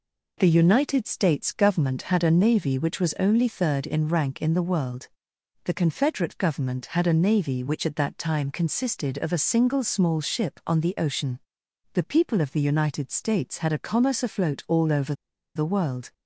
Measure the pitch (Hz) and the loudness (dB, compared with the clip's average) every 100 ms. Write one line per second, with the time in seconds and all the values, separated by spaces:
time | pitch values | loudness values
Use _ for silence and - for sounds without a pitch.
0 | _ _ _ _ 180 165 170 226 285 277 | _ _ _ _ 4 6 6 4 2 -2
1 | - - 185 147 - - 208 185 139 131 | -4 0 0 0 -4 2 2 2 -2 -2
2 | - 180 165 170 214 226 151 131 160 - | 0 2 4 4 4 2 0 -2 -2 -2
3 | 175 - 190 226 240 - 165 139 139 151 | -2 0 0 2 0 0 0 0 -2 -2
4 | 156 170 139 - 156 170 175 175 127 123 | 0 0 0 -2 0 0 0 -2 -2 -8
5 | - _ _ _ _ _ - - 170 - | -14 _ _ _ _ _ -6 0 0 2
6 | 294 - 180 - 175 147 127 127 - 170 | -2 0 -6 -2 -2 -2 -4 -4 -4 0
7 | 175 160 190 220 151 127 127 156 151 151 | 2 2 4 2 0 -4 -2 -2 -2 -2
8 | 143 - 160 156 139 - 165 - 247 - | -4 -4 -2 -2 -2 -2 -4 -2 -6 -4
9 | 139 131 160 170 - 233 247 277 240 - | -6 -4 -4 -2 0 2 2 0 -2 0
10 | 175 160 - - 190 - - 165 165 185 | 0 0 -2 -4 -4 -4 -2 0 0 -2
11 | 156 - 135 127 _ _ _ _ _ - | -2 -2 -6 -6 _ _ _ _ _ -4
12 | - 302 339 208 147 156 143 151 151 - | 0 0 2 0 0 0 0 2 0 -2
13 | 135 - - 214 131 - 160 151 - 226 | -6 -6 -2 -2 -2 -4 -2 -2 -2 0
14 | 262 262 233 - 170 139 - 165 160 147 | 2 0 -4 -2 -2 -2 0 0 2 0
15 | 139 143 _ _ _ - 156 202 156 127 | 0 -6 _ _ _ -4 -2 0 -2 -4
16 | 123 _ | -10 _